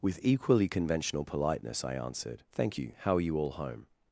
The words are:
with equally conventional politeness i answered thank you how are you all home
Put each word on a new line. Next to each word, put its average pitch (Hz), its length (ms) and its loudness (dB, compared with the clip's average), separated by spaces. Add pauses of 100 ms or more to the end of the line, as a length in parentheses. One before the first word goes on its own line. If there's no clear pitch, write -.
with 92 220 0
equally 127 440 4
conventional 80 560 0
politeness 73 600 -2
i 64 100 -4
answered 60 580 -8
thank 113 280 -2
you - 240 -4
how 95 160 2
are 87 40 4
you 82 160 0
all 73 160 0
home 62 360 -8 (240)